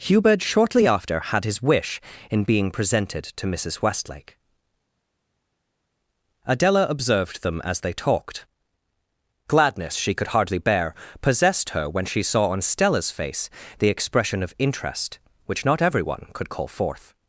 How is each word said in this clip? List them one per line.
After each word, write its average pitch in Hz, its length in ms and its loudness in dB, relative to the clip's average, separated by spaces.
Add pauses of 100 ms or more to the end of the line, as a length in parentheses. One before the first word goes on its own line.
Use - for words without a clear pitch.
Hubert 208 360 6
shortly 220 460 4
after 92 320 0
had 101 260 -2
his 104 160 -2
wish 131 400 0 (300)
in 104 120 2
being 101 280 2
presented 101 520 -2
to - 220 -10
Missus 87 380 -4
Westlake. 73 520 -4 (2000)
Adela 180 420 2
observed 117 540 0
them 82 200 -2
as 90 180 -4
they 90 120 -4
talked. - 540 -4 (1000)
Gladness 135 500 2
she - 180 -2
could - 140 -2
hardly 98 300 2
bear 90 360 0 (260)
possessed 175 500 2
her 76 200 -2
when 92 160 -2
she 107 160 -2
saw 104 260 2
on 95 140 0
Stella's 165 480 0
face - 400 -6 (300)
the 104 100 4
expression 104 520 0
of 90 160 -6
interest - 600 -4 (260)
which - 220 -4
not 151 160 2
everyone 98 500 0
could - 160 -8
call - 200 -6
forth. - 440 -6 (160)